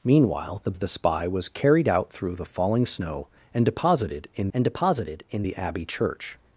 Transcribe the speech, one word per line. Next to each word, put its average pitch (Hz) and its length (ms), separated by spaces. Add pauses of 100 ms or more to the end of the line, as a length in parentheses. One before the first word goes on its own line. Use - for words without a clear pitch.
Meanwhile, 95 600
the 98 80
of 92 80
the 95 80
spy 85 400
was 92 220
carried 151 380
out 92 240
through 90 260
the 87 80
falling 110 400
snow 80 420 (260)
and 120 120
deposited 110 720
in 98 180
and 123 120
deposited 117 680
in 104 140
the 92 140
abbey 85 280
church. - 540 (180)